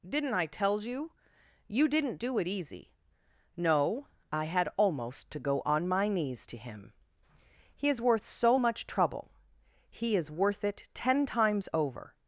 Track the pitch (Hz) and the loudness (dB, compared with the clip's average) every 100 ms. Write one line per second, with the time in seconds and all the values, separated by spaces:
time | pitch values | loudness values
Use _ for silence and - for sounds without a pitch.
0 | 185 285 285 202 160 - 202 208 214 254 | -2 -2 0 0 -2 0 0 0 -4 -6
1 | 320 _ _ _ _ _ _ 220 294 302 | -8 _ _ _ _ _ _ 0 2 2
2 | 277 160 247 247 175 202 156 90 - _ | 0 -2 -2 0 0 -2 -6 -12 -16 _
3 | _ _ _ _ _ - 170 151 147 240 | _ _ _ _ _ -2 2 4 2 -2
4 | 285 _ _ 156 156 180 165 - 202 143 | -8 _ _ -4 0 0 0 2 2 2
5 | 117 - - 147 143 139 - 151 180 185 | -4 -8 -10 -6 -2 0 2 0 2 0
6 | 208 190 143 123 - 117 117 107 104 _ | 0 0 -2 -4 -8 -10 -10 -12 -16 _
7 | _ _ _ _ _ - _ _ 285 240 | _ _ _ _ _ -20 _ _ 0 2
8 | 240 220 - - 233 262 240 226 - - | 2 2 2 2 4 6 2 -2 -4 2
9 | 170 - - - _ _ _ _ _ - | 2 0 -10 -20 _ _ _ _ _ -6
10 | 233 202 147 151 202 202 208 - - - | 0 0 0 0 0 2 -4 -4 -14 -4
11 | 247 277 285 233 214 208 190 160 147 117 | 2 2 2 2 2 2 0 -2 -2 -4
12 | - _ | -14 _